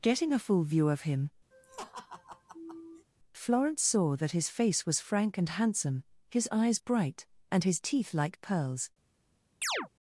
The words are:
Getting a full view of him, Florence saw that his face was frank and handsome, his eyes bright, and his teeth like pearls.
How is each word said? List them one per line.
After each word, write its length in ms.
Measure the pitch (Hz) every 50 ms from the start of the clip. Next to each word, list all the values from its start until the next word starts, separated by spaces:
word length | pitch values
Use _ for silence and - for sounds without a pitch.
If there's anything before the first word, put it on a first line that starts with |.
| -
Getting 300 | 226 247 - 339 320 285
a 60 |
full 260 | 233 - - 202 180
view 260 | 160 147 156 160 151 151
of 120 | 147 143
him, 280 | - 156 143 135 139 147 _ - _ _ - - - - - 508 370 - - 508 - _ - - _ - - _ _ _ - - - - - - - - - - _ _ _ _ - _ _
Florence 480 | - - - 240 247 269 302 311 - -
saw 320 | - - 214 175 151 139
that 140 | 139 156 156
his 180 | - 170 160 -
face 380 | - - 233 214 165 - -
was 120 | 170 151 -
frank 380 | - - 208 202 208 214 -
and 100 | - 175
handsome, 580 | 160 165 185 226 220 208 - - 143 131 131 - _ - - _ _
his 180 | - 240 226 -
eyes 280 | - 220 226 233 226 -
bright, 480 | _ - 247 233 175 135 - - - _ - - _ _
and 120 | - 185 165
his 160 | 190 175 -
teeth 360 | - - 294 277 208 - -
like 260 | 156 147 165 - _
pearls. 480 | - - 202 170 143 131 131 127 - - _ _ _ _ _ _ _ _ _ _ _ _ _ _ - - 784 - 262 - _ _ _ _